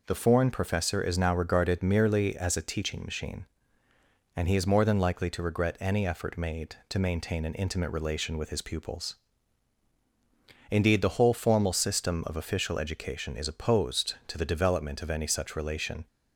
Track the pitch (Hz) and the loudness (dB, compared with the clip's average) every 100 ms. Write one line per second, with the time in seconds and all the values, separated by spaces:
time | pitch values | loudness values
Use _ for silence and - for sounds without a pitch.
0 | - 95 120 123 131 - 90 85 - 101 | -4 0 4 6 4 0 -2 0 0 0
1 | - 87 90 87 87 90 87 90 92 104 | 0 2 2 2 2 2 4 2 2 4
2 | 110 104 101 - 90 92 - - 95 - | 4 2 0 -2 -2 -2 -4 -4 -6 -8
3 | - - - - 95 _ _ _ _ _ | -8 -8 -8 -10 -14 _ _ _ _ _
4 | _ _ _ - 87 98 92 101 107 104 | _ _ _ -2 2 2 4 4 6 4
5 | 90 87 87 - 85 82 85 - 95 104 | 2 0 -4 -2 -4 0 -2 -2 -2 0
6 | 95 85 - - 82 80 78 - _ 98 | 0 -4 -6 -4 -4 -4 -8 -14 _ 0
7 | 92 85 - 85 80 - 95 92 82 80 | 0 0 -2 -2 -2 -4 -2 -2 -2 -2
8 | 78 78 - 78 76 - - 80 - 82 | -2 -4 -4 -4 -4 -8 -6 -8 -8 -8
9 | - - _ _ _ _ _ _ _ _ | -10 -12 _ _ _ _ _ _ _ _
10 | _ _ _ _ _ - - 104 107 107 | _ _ _ _ _ -20 0 4 6 6
11 | 98 - 120 113 117 110 98 - 98 - | 2 4 4 4 4 4 4 0 -2 -2
12 | - 85 - 80 - 95 - 85 78 80 | -2 -2 -4 -6 -4 -4 -2 -4 -4 -6
13 | - 67 - 64 76 - - 113 67 - | -8 -8 -8 -6 -8 -4 2 2 2 -2
14 | - - - 80 80 82 92 90 76 71 | -4 -8 -12 -6 -4 0 2 2 -2 -8
15 | 78 78 78 - 73 78 76 78 - 78 | -4 -4 -2 -4 -4 -6 -6 -6 -6 -8
16 | 82 _ _ | -14 _ _